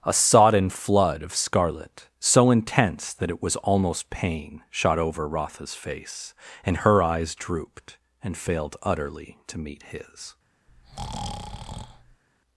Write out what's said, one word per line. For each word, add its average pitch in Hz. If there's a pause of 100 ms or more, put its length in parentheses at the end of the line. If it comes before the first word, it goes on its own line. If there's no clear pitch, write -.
A -
sodden 107
flood 90
of 80
scarlet, - (100)
so 127
intense 113
that 87
it 85
was 87
almost 95
pain, 80
shot 80
over 80
Rotha's 78
face, - (300)
and 90
her 101
eyes 82
drooped - (200)
and 87
failed 78
utterly 78
to -
meet 73
his. - (2250)